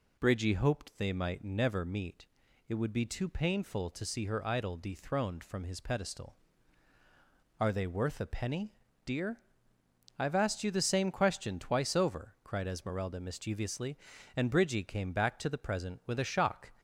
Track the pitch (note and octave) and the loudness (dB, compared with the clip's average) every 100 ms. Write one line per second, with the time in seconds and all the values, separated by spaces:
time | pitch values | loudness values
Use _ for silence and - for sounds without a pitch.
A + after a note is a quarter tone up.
0 | _ _ B2 A#2+ A2 F#2 C#3 D3+ - - | _ _ 4 6 4 4 4 2 -6 -2
1 | G2 F#2 F2+ F2+ G2+ F#2+ B2+ G2+ E2+ G2+ | 0 2 0 -2 -2 0 2 0 -2 -2
2 | F2 - - _ _ _ - A2+ A2+ A2+ | -4 -10 -20 _ _ _ -6 -2 0 0
3 | A#2 - F#3 - E3 F#3+ - G#2 F2 - | -2 -2 -4 0 0 0 -2 -4 -4 -4
4 | G#2+ - G2+ A2 A2 B2 G#2 E2+ G2 F#2 | -6 -4 -2 -2 0 -2 -2 -4 -8 -10
5 | - C#3 A2 E2+ - G2 F2+ F#2 - A#2+ | -4 -2 -2 -4 -8 -6 -6 -6 -4 -4
6 | F2+ - - - _ _ _ _ _ _ | -4 -10 -14 -18 _ _ _ _ _ _
7 | _ _ _ _ _ _ A2 G2+ F#2 F2+ | _ _ _ _ _ _ 2 2 0 0
8 | C3+ - F#2+ - A#2+ D#3 G#3 _ _ _ | -2 -2 -4 -2 -2 -2 -6 _ _ _
9 | - C3+ G3 A#3 _ _ _ _ _ _ | -4 -2 -2 -6 _ _ _ _ _ _
10 | - - C#3+ F3+ G#3 - G#3 F#3 - F#3+ | -18 -2 2 4 2 0 0 2 4 4
11 | F#3+ - G3 - A2 F2+ - B2 C#3 E3+ | 2 4 4 4 -4 -6 0 2 4 2
12 | F3+ F#2 - _ - G2+ F#2 F2+ F#2+ F#2 | 2 0 -12 _ -6 -2 -2 -4 -4 -4
13 | F#2 F2+ F#2 - A2 G#2 G#2 - B2+ D3 | -2 -4 -6 -6 -4 -2 -2 -2 -6 -6
14 | - - - - B2 D3 F#3 A#2 F2+ G#2 | -16 -20 -6 0 4 4 4 2 -2 -4
15 | F#2 F2+ A2 - D3+ D3 - F#2 F2+ F2+ | -2 2 0 0 -4 -4 -2 -2 -2 -8
16 | - A#2+ C3 - D#3+ - - - | -4 -2 0 2 2 0 -16 -20